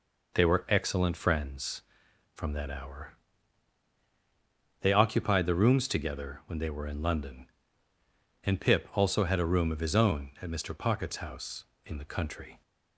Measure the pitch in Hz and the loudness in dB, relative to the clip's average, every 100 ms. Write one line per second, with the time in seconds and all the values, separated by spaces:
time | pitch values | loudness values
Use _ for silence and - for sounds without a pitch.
0 | _ _ _ - 85 92 - 101 - 95 | _ _ _ 2 4 4 2 0 0 0
1 | 90 85 - 78 71 67 - - _ _ | 0 2 0 0 -2 -8 -10 -12 _ _
2 | _ _ _ - 80 73 71 69 67 69 | _ _ _ -8 -6 -4 -6 -8 -10 -14
3 | 78 _ _ _ _ _ _ _ _ _ | -16 _ _ _ _ _ _ _ _ _
4 | _ _ _ _ _ _ _ _ 98 101 | _ _ _ _ _ _ _ _ 4 6
5 | 110 117 - 98 87 87 113 135 - 80 | 4 2 2 2 4 4 4 4 2 -2
6 | 73 69 69 69 - 82 80 73 73 73 | -4 -6 -10 -12 -8 -4 -4 -4 -6 -2
7 | 82 80 69 65 - _ _ _ _ _ | 0 -2 -4 -14 -20 _ _ _ _ _
8 | _ _ _ _ - 95 - 98 - - | _ _ _ _ -2 0 4 2 2 0
9 | 98 - 85 90 85 90 82 78 80 95 | 2 2 0 0 2 2 2 0 0 2
10 | 113 76 69 - 87 82 - 92 117 107 | 2 0 -8 -12 -8 -8 -8 -4 -2 -2
11 | 87 - 76 69 - - - _ - 78 | -4 -8 -10 -10 -12 -14 -18 _ -12 -10
12 | 71 - 80 - - - _ _ _ | -6 -6 -6 -8 -16 -20 _ _ _